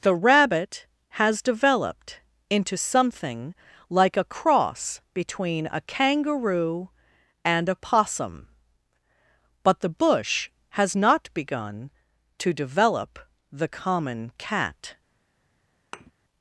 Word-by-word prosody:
The 195 -2 +4
rabbit 240 - +4 0.3
has 215 -1 +2
developed 270 - 0 0.3
into 200 -2 0
something 175 - -1 0.3
like 190 +2 +3
a 195 - +3
cross 315 - 0
between 170 -3 -4
a 155 0 -5
kangaroo 220 - 0 0.5
and 170 +1 +2
a 190 - +1
possum, 180 - -1 1.2
but 190 -2 +4
the 190 - -1
bush 305 - +1 0.3
has 200 -1 +1
not 260 +10 +4
begun 130 -6 -8 0.5
to 180 - 0
develop 160 - 0 0.3
the 155 +3 -4
common 135 -12 -4
cat. - - -5
185 Hz, 95 wpm, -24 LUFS, 160-230 Hz, 1.2 s, The